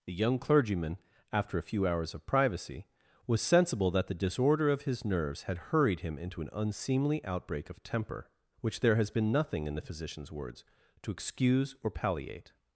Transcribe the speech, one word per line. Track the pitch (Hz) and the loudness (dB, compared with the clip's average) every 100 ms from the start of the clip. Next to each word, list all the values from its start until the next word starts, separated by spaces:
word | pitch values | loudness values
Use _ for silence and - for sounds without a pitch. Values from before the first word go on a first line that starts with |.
The | - | -8
young | 87 110 127 | -2 0 0
clergyman, | - 151 113 92 80 87 _ _ _ | 4 4 4 -2 -2 -6 _ _ _
after | 107 - 87 | -2 0 -4
a | |
few | - 107 95 | -2 0 0
hours | 85 82 | 0 -2
of | 80 | -8
privacy, | - 135 135 90 - 67 - _ _ _ - | 0 2 2 0 -8 -12 -14 _ _ _ 0
was | 113 | 0
sensible | - 175 180 110 95 | 6 6 6 2 4
that | 92 - | 4 0
the | |
disorder | 87 92 - 131 151 147 | 0 0 2 2 4 2
of | 139 | 2
his | - 123 | -2 -4
nerves | 107 90 76 71 | 0 0 0 -4
had | - 87 - | -6 -6 0
hurried | 160 131 90 | 2 4 2
him | 82 73 | -4 -6
into | 90 - | -6 -6
an | 76 | -6
unseemly | - 107 104 - 131 143 151 | -2 -4 -4 -2 0 2 -2
outbreak | - 92 - 76 - | -2 -6 -4 -6 -6
of | - | -14
temper, | - 117 107 53 - _ _ _ | -4 -4 -4 -8 -12 _ _ _
which | 113 - | -6 2
there | 120 | 4
has | 110 104 | 4 2
been | 117 107 | 0 2
nothing | 131 151 82 76 | 0 0 -2 -2
in | |
the | 76 | -4
physician's | - 80 78 - 71 | -6 -10 -8 -10 -10
words | 78 64 - _ _ _ _ | -8 -8 -12 _ _ _ _
to | - | -8
excuse | 92 - - 127 127 139 - | -6 -8 0 4 4 0 -4
or | 110 | -6
palliate. | - 104 80 60 53 - _ _ | -2 -2 -2 -6 -12 -16 _ _